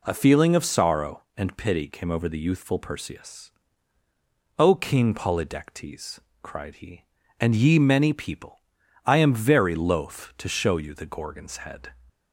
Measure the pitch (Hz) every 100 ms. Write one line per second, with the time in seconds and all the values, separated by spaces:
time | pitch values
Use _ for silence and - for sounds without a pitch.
0 | - 92 139 143 165 170 170 - 85 78
1 | 73 - _ - 95 - 110 85 73 -
2 | 87 82 85 78 80 90 - 90 - 73
3 | - - - - - _ _ _ _ _
4 | _ _ _ _ _ - 160 190 - 135
5 | 117 104 95 85 78 - - - 73 -
6 | - - _ _ - 78 73 - 90 90
7 | _ _ _ _ 117 110 135 165 135 135
8 | 151 147 - 78 - _ _ _ _ _
9 | - 147 151 117 110 147 92 80 85 82
10 | 69 - - - - - 113 87 73 73
11 | 78 - 78 73 80 - 73 - - -
12 | _ _ _